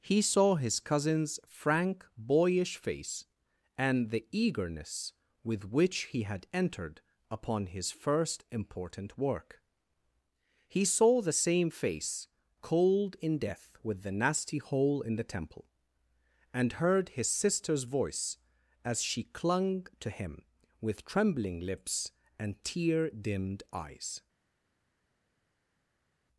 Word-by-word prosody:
He 205 Hz, +2 st, +4 dB
saw 200 Hz, -2 st, +7 dB
his 120 Hz, -, +1 dB
cousin's 155 Hz, +1 st, +1 dB
frank, 175 Hz, +6 st, 0 dB
boyish 175 Hz, +9 st, +3 dB
face 70 Hz, 0 st, -5 dB, 0.5 s
and 130 Hz, -3 st, +2 dB
the 110 Hz, -1 st, -2 dB
eagerness 95 Hz, -, -2 dB, 0.3 s
with 110 Hz, -3 st, -3 dB
which 170 Hz, -, +2 dB
he 120 Hz, -5 st, -3 dB
had 100 Hz, -3 st, -7 dB
entered 130 Hz, -, -2 dB, 0.3 s
upon 110 Hz, -2 st, -3 dB
his 90 Hz, -1 st, -3 dB
first 160 Hz, +3 st, 0 dB
important 100 Hz, -3 st, -8 dB
work; 135 Hz, -3 st, -3 dB, 1.1 s
he 185 Hz, -, +1 dB
saw 225 Hz, +6 st, +7 dB
the 155 Hz, -9 st, 0 dB
same 170 Hz, +2 st, +4 dB
face 80 Hz, -, -3 dB, 0.3 s
cold 185 Hz, +3 st, +3 dB
in 160 Hz, -1 st, 0 dB
death 145 Hz, -, -6 dB
with 105 Hz, -4 st, -4 dB
the 100 Hz, -1 st, -6 dB
nasty 150 Hz, +8 st, +1 dB
hole 140 Hz, 0 st, +1 dB
in 115 Hz, -1 st, -2 dB
the 115 Hz, -, -5 dB
temple, 80 Hz, -6 st, -9 dB, 0.9 s
and 125 Hz, +1 st, 0 dB
heard 185 Hz, +2 st, +4 dB
his 115 Hz, -4 st, -1 dB
sister's 195 Hz, -9 st, +2 dB
voice 130 Hz, -, -1 dB, 0.4 s
as 120 Hz, -1 st, 0 dB
she 115 Hz, -1 st, 0 dB
clung 185 Hz, +7 st, 0 dB
to -, -, -5 dB
him 95 Hz, -8 st, -9 dB, 0.3 s
with 110 Hz, -2 st, -4 dB
trembling 125 Hz, -, +1 dB
lips 95 Hz, +1 st, -2 dB, 0.3 s
and 105 Hz, -3 st, -7 dB
tear 165 Hz, -2 st, +1 dB
dimmed 100 Hz, -2 st, -4 dB
eyes. -, -, -8 dB
140 Hz, 120 wpm, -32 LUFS, 105-180 Hz, 1.1 s, saw